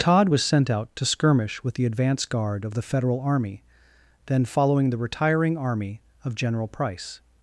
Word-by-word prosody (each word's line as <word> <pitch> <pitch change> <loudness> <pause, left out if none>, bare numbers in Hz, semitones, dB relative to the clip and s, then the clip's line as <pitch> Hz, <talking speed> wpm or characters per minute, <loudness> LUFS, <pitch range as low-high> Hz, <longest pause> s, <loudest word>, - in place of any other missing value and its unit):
Todd 185 +3 +6
was 145 -6 +3
sent 145 -4 +3
out 105 +2 -1
to - - -6
skirmish 130 -4 +2
with 125 -3 -5
the 130 - -1
advance 130 +3 0
guard 105 -4 -3
of 110 -1 -7
the 120 - -2
Federal 125 0 -1
army 130 -8 -2 0.7
then 130 -2 +2
following 140 0 +2
the 120 - -3
retiring 160 +7 +1
army 110 -6 -4 0.2
of 130 -5 -5
General 115 -1 -2
Price. 100 -7 -6
125 Hz, 180 wpm, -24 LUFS, 110-140 Hz, 0.7 s, Todd